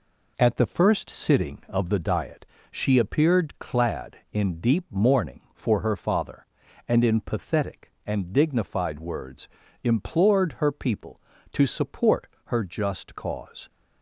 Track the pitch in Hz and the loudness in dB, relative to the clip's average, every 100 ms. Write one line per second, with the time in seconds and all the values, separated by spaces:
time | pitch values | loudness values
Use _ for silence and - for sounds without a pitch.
0 | _ _ _ - 123 - 117 - 190 214 | _ _ _ 2 2 4 0 4 2 2
1 | - - - 131 76 71 - 98 87 98 | -4 -8 2 2 2 -6 -4 -4 0 -2
2 | 90 90 - - - _ _ - - 127 | 0 -2 -2 -14 -20 _ _ -6 2 2
3 | 110 - 160 180 160 - - 123 117 73 | 2 0 2 2 -2 -12 -4 0 0 -2
4 | 60 - _ 104 98 82 110 170 - 98 | -10 -18 _ -2 -2 0 0 0 -2 0
5 | 117 135 80 - _ _ - 104 110 101 | 2 2 0 -10 _ _ -2 0 0 -4
6 | - 90 78 - _ _ _ - - 120 | -2 -2 -4 -12 _ _ _ -20 0 2
7 | 117 110 - 107 - 156 104 - - _ | 4 2 -2 -8 -2 -2 -2 -10 -20 _
8 | - 104 90 107 160 127 101 101 85 76 | -6 -4 0 0 2 0 -2 -4 -4 -6
9 | 82 78 65 - - _ _ _ 120 113 | -6 -6 -8 -14 -20 _ _ _ 0 0
10 | - 160 202 196 180 - 147 - 139 101 | 0 2 2 2 0 0 -2 0 -2 -2
11 | 78 - _ _ _ - 143 - 143 - | -8 -20 _ _ _ 0 0 0 -6 0
12 | 233 - - _ _ 120 95 - 101 95 | 2 2 -4 _ _ -4 -2 -2 -4 -4
13 | - - 87 67 - - - _ _ _ | -12 -8 -6 -6 -10 -20 -20 _ _ _